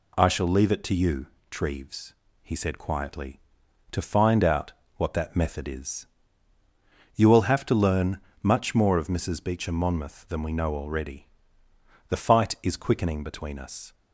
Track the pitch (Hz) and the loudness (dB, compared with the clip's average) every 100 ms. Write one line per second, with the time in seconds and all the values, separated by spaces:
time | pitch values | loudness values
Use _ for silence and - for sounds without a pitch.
0 | _ - 92 - 87 95 104 101 - 90 | _ 2 2 4 2 4 2 0 -2 0
1 | 90 69 69 _ _ - 78 69 67 - | 0 -2 -10 _ _ -4 -4 -4 -12 -16
2 | - _ _ _ - 78 80 - - 73 | -18 _ _ _ -8 -6 -6 -6 -6 -4
3 | 71 - 67 65 _ _ _ _ _ - | -4 -8 -12 -14 _ _ _ _ _ -8
4 | - 104 110 113 87 73 - _ _ _ | -2 2 4 6 4 2 -4 _ _ _
5 | 82 - 80 90 80 - 69 65 69 - | -4 -2 -2 -2 -2 -4 -10 -10 -10 -14
6 | - _ _ _ _ _ _ _ _ _ | -16 _ _ _ _ _ _ _ _ _
7 | _ - 107 113 98 135 - 113 98 95 | _ 4 6 6 6 -2 0 2 4 4
8 | 92 98 _ _ 101 110 - 120 104 90 | 0 -2 _ _ 0 2 2 2 4 2
9 | 78 87 - 82 - 90 - 85 87 85 | 0 -4 -4 -6 -6 -6 -6 -2 -2 -2
10 | 71 - - 80 78 80 80 73 73 78 | -6 -16 -10 -8 -4 -2 -2 -4 -6 -6
11 | 73 69 _ _ _ _ _ _ _ _ | -6 -12 _ _ _ _ _ _ _ _
12 | _ - - 113 110 - 92 - - 117 | _ -4 4 4 4 -2 -4 -4 -2 0
13 | 87 76 73 - 76 69 65 - - _ | 0 -4 -8 -10 -10 -10 -12 -16 -18 _
14 | _ | _